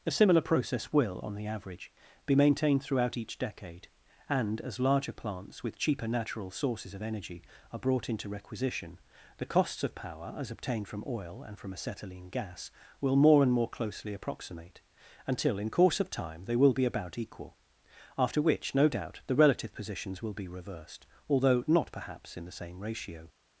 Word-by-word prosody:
A - - -1
similar 180 -6 +7
process 130 -6 0
will, 120 -12 +3
on 105 -1 -7
the 105 +1 -7
average, 100 -4 -8 0.3
be 140 - +4
maintained 145 0 +5
throughout 130 -3 0
each 115 -1 -6
decade; 90 -8 -8 0.4
and, 115 -6 0
as - - -7
larger 135 +2 +2
plants, 100 -3 -9
with 115 - -5
cheaper 140 -7 0
natural 110 -4 -3
sources 115 -1 -4
of 100 - -8
energy, 100 -6 -7 0.3
are - - -7
brought 130 -1 0
into 110 -2 -4
requisition, 100 -4 -5 0.4
the - - -5
costs - - +1
of - - -1
power, - - -10
as - - -6
obtained 110 -5 -4
from 105 +1 -7
oil 100 -10 -7
and 105 0 -13
from 95 - -9
acetylene 90 -1 -9
gas, 90 -5 -6 0.3
will 135 -1 +2
more 145 +1 +9
and 125 -2 +4
more 120 -1 +2
closely 105 -2 -6
approximate, 85 -2 -9 0.5
until, 130 -4 +1
in 105 +2 -2
course 180 - +5
of 195 -1 0
time, 85 - -7
they 120 - -1
will 135 +2 +7
be 130 0 +2
about 110 -4 -3
equal; 115 - -9 0.6
after 130 +3 +2
which, 155 0 +1
no 140 +2 +7
doubt, 145 - -5
the 130 - +1
relative 140 -6 +6
positions 100 -2 -7
will 110 -2 -4
be 100 -2 -7
reversed, 90 -2 -12 0.2
although 130 -3 +4
not 160 +1 +4
perhaps - - -11
in 90 - -9
the 90 - -13
same 90 0 -10
ratio. 90 -6 -7
115 Hz, 180 wpm, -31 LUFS, 95-135 Hz, 0.6 s, more